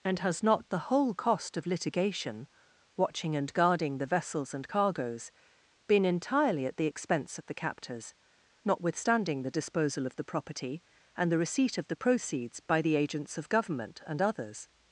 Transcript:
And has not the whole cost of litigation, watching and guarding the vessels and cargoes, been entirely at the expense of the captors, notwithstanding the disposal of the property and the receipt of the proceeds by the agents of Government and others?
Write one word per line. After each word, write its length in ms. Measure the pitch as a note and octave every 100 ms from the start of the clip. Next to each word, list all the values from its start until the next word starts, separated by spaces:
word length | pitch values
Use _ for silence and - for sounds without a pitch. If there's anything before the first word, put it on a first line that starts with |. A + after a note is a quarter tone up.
And 160 | F#3+ F#3
has 220 | F3+ E3
not 260 | A3 A3 -
the 200 | F#3 -
whole 240 | C4+ C4+
cost 440 | F#3 A#3 G#3 - -
of 100 | F3
litigation, 800 | F#3 D#3 F3 G3 F3+ C3+ G#2+ C3 _ _ _ _ -
watching 380 | F#3 - E3
and 180 | D3+ C#3
guarding 460 | - F3 E3+ D#3 C3+
the 80 | C3+
vessels 460 | F3+ - D#3+ C3+
and 160 | C#3 C3
cargoes, 680 | G3+ G3+ E3+ B2 A#2 - _ _ _ _ _ -
been 160 | G#3
entirely 640 | F#3 F3 - C#4 C#4+ D#3+ C3
at 100 | -
the 100 | D#3
expense 520 | - - D#3+ - -
of 80 | -
the 80 |
captors, 600 | - D#3 - - A#2+ - _ _ _ _ _
notwithstanding 800 | G#3 F#3+ F3 - - A#3 F3 C#3
the 80 | B2+
disposal 560 | D#3 - F3+ D3+ C#3+ C3
of 80 |
the 100 | -
property 580 | - D#3+ - - C3 D3+ _ _ _ -
and 160 | F3
the 60 | E3
receipt 400 | E3+ - C4 -
of 100 | D#3
the 80 | E3
proceeds 640 | B3 B3 - C#3 A#2+ -
by 200 | - D#3+
the 140 | D#3+
agents 440 | D3+ D3 D3+ D3 -
of 100 | D3
Government 540 | A3 G#3+ C3+ G#2+ - -
and 160 | D3+
others? 460 | G3 G#3+ A2 A2 - _ _